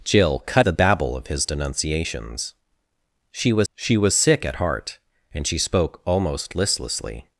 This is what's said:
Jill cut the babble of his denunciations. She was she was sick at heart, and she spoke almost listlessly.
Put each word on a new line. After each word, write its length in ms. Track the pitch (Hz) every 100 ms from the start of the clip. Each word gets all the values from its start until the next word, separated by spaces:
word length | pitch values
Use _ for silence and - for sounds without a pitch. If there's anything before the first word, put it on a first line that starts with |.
Jill 360 | - 104 85 67
cut 200 | - 131
the 100 | 110
babble 440 | 85 92 92 67
of 120 | 65 -
his 180 | -
denunciations. 1080 | - 73 71 69 78 78 80 64 57 57 - _ _ _ _ _ _ _ _
She 220 | - 123
was 160 | 107 101
she 240 | - - 110
was 160 | 101
sick 320 | - - - 71
at 100 | -
heart, 420 | 87 58 - - _ _ _
and 120 | - 71
she 120 | 85
spoke 420 | - 95 78 - -
almost 500 | 92 87 71 - 87
listlessly. 720 | 98 - 65 - 53 55 -